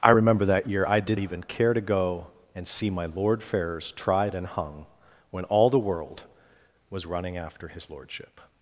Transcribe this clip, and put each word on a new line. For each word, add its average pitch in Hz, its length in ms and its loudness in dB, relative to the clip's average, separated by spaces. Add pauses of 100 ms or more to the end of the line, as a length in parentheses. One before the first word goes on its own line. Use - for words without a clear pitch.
I 117 80 10
remember 110 360 6
that 98 240 2
year 98 180 0
I 104 140 4
did 101 180 -2
even 90 240 -6
care 117 300 2
to 113 80 0
go 92 460 -2 (280)
and 90 120 -8
see - 220 -4
my 90 160 -2
Lord 101 380 0
Ferrers 85 480 -4
tried 98 420 0
and 90 140 -6
hung, 76 400 -8 (420)
when 92 140 -8
all 107 260 4
the 135 80 2
world 85 460 -4 (680)
was 92 160 -10
running 90 320 -6
after 82 300 -12
his 82 220 -16
lordship. - 500 -16 (220)